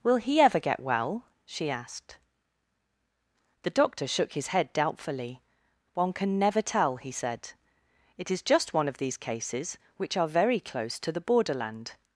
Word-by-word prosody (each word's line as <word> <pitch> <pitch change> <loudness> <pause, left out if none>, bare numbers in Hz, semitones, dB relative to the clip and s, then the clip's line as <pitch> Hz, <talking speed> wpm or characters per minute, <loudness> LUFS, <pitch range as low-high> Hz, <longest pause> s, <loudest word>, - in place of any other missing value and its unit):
"Will 245 +2 +5
he 270 +6 +1
ever 255 - +8
get - - -1
well?" 135 - -1 0.2
she - - -4
asked. - - -8 1.5
The - - 0
doctor 275 - +2
shook - - 0
his 145 -3 -4
head 180 -3 +1
doubtfully. 130 -4 -2 0.5
"One 180 0 +1
can 195 0 -1
never 210 +2 +4
tell," 205 - +1
he 130 0 -11
said. 120 -2 -5 0.7
"It 180 +1 -7
is 185 - -1
just 315 +4 +3
one 155 -3 +2
of 135 -3 -4
these 130 -2 -3
cases 120 +6 -5 0.2
which 190 0 -3
are 170 -2 +3
very 205 +9 +3
close 115 -8 -6
to 165 - -3
the 175 +1 -5
borderland. 130 - 0
165 Hz, 165 wpm, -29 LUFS, 130-205 Hz, 1.5 s, ever